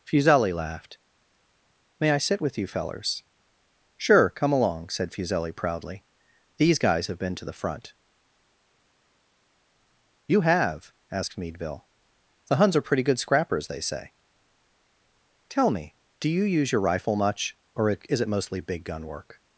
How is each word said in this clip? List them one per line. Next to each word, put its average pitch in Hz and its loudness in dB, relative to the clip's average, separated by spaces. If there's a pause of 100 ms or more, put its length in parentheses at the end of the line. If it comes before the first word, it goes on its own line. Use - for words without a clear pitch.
Fuselli 139 4
laughed. 80 -8 (1000)
"May 156 2
I 143 2
sit - -2
with 147 -2
you 98 -2
fellers?" - -6 (760)
"Sure, 156 6
come 143 -2
along," 90 0
said 90 -4
Fuselli 85 -4
proudly, 85 -6 (540)
"these 160 4
guys 85 2
have 90 -8
been 92 -2
to - -14
the 80 -8
front." - -6 (2250)
"You 190 4
have?" 156 0 (180)
asked 95 -6
Meadville. 82 -8 (600)
"The 127 2
Huns 180 4
are 143 0
pretty 135 2
good 127 2
scrappers, 139 0
they - -10
say. - -8 (1400)
Tell 254 2
me, 82 -6 (240)
do 147 -2
you 180 0
use 160 0
your 113 2
rifle 95 0
much, 104 -2 (180)
or 107 2 (180)
is 123 0
it 110 0
mostly 101 -4
big 87 -8
gun 80 -8
work?" - -14 (140)